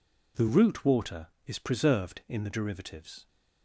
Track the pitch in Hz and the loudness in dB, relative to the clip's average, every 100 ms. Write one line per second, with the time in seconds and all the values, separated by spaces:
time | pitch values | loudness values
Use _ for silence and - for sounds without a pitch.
0 | _ _ _ - 113 139 226 - 139 127 | _ _ _ 0 4 6 4 4 2 2
1 | - 82 - _ - 107 - 120 151 113 | 0 -12 -14 _ -14 -12 -4 0 2 2
2 | 90 - - 113 104 110 104 92 - 80 | -2 -12 -8 -6 -4 -4 -6 -6 -12 -16
3 | - - _ _ _ _ | -16 -20 _ _ _ _